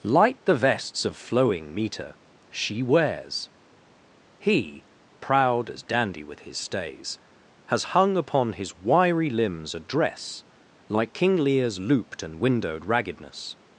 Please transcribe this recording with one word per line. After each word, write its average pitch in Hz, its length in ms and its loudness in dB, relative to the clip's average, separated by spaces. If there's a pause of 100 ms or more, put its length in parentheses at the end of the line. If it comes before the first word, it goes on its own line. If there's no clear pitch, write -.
Light 175 420 4
the 185 100 4
vests 117 500 0
of 90 100 -2
flowing 92 600 0
metre 95 400 -6 (340)
She - 320 -6
wears; 120 680 0 (880)
he, 104 460 0 (340)
proud 127 500 2
as - 140 -12
dandy 101 400 -2
with 73 160 -14
his - 180 -14
stays, - 640 -8 (480)
Has 120 160 0
hung 190 340 2
upon 131 380 0
his 92 240 -8
wiry 165 520 2
limbs 95 440 -2
a 85 60 -8
dress - 640 -4 (440)
Like 110 240 0
King 190 240 2
Lear's 135 420 2
'looped 107 440 0
and 80 180 -10
windowed 92 460 0
raggedness.' 92 720 -4 (220)